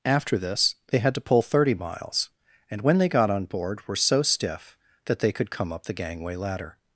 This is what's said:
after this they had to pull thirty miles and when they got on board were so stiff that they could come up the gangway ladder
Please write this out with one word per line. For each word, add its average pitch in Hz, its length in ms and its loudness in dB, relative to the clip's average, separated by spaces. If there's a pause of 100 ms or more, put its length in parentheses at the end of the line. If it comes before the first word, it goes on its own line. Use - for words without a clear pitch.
after 131 340 0
this 92 380 -2 (120)
they 131 100 2
had 131 180 2
to - 60 -4
pull 120 200 4
thirty 143 320 2
miles - 560 -6 (400)
and 104 120 -8
when 147 160 4
they 185 120 2
got 113 200 4
on 98 160 0
board 90 420 -6
were 101 80 -4
so 131 260 2
stiff - 560 -4 (280)
that - 140 -2
they 107 120 2
could 107 200 -4
come 87 200 -4
up 82 120 -8
the 107 100 -8
gangway 85 420 -6
ladder 92 420 -8 (180)